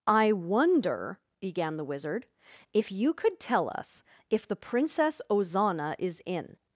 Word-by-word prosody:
"I 215 0 +7
wonder," 215 - +2 0.2
began 175 -5 -3
the 155 - -5
Wizard, 150 - -5 0.5
"if 215 -1 +2
you 235 +12 +2
could 380 +3 0
tell - - +1
us - - -9 0.3
if 220 -2 +1
the 205 - -2
Princess 310 - 0
Ozana 195 -6 +1
is 180 -3 -4
in?" 170 -4 -6
205 Hz, 140 wpm, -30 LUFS, 170-245 Hz, 0.5 s, I